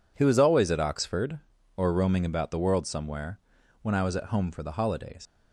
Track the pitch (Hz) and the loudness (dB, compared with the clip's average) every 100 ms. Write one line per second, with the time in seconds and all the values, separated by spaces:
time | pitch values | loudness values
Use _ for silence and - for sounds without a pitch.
0 | _ - 143 123 147 160 92 78 78 - | _ 0 4 6 6 6 2 0 -2 -4
1 | - 90 131 156 _ _ _ - 92 87 | -4 -4 -4 -8 _ _ _ -2 0 2
2 | 92 92 85 80 76 82 92 95 76 78 | 2 2 0 -2 -4 -2 0 0 0 -8
3 | 76 73 76 101 _ _ _ _ 110 98 | -6 -8 -8 -12 _ _ _ _ -2 0
4 | 92 92 - 107 90 78 76 76 113 82 | 0 -2 -2 -2 -2 -4 -8 -4 -2 -2
5 | - - - _ _ | -8 -16 -20 _ _